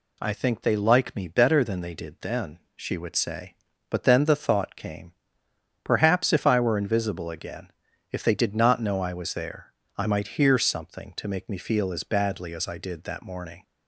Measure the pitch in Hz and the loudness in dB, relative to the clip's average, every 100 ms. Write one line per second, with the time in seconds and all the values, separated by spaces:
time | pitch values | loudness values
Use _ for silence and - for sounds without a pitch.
0 | _ _ 107 101 127 117 117 107 104 127 | _ _ -6 -2 -2 0 0 2 4 4
1 | - - 90 120 127 151 113 92 87 82 | 4 -6 -2 2 4 4 2 -2 -6 -8
2 | 80 85 95 120 85 80 _ - - 87 | -10 -8 -4 -4 -6 -12 _ -16 -6 -6
3 | 85 - - 80 92 _ _ _ _ 110 | -4 -4 -4 -8 -10 _ _ _ _ 0
4 | - 127 147 147 - 104 95 - 98 80 | 6 6 6 2 2 0 0 -8 -12 -12
5 | 87 _ _ _ _ _ _ _ - 117 | -14 _ _ _ _ _ _ _ 0 4
6 | 160 175 - 156 147 123 120 107 101 113 | 4 4 0 2 4 4 2 0 0 0
7 | 110 85 85 82 85 82 87 _ _ _ | 0 -4 -6 -8 -10 -12 -16 _ _ _
8 | _ - - 104 110 107 117 120 107 98 | _ -2 0 0 0 4 4 4 0 -2
9 | 90 90 85 - 80 - - _ _ - | -2 -4 -6 -6 -8 -10 -18 _ _ -4
10 | 101 104 104 - 139 131 - 92 78 - | 0 0 -2 2 4 4 2 -4 -10 -14
11 | 85 - 104 98 - 98 - 107 95 87 | -12 -10 -6 -6 -6 -8 -2 0 0 -6
12 | - 101 101 92 90 85 - 87 92 85 | -2 0 0 -4 -8 -8 -8 -8 -8 -8
13 | 90 87 107 90 87 87 _ _ | -8 -10 -10 -10 -10 -14 _ _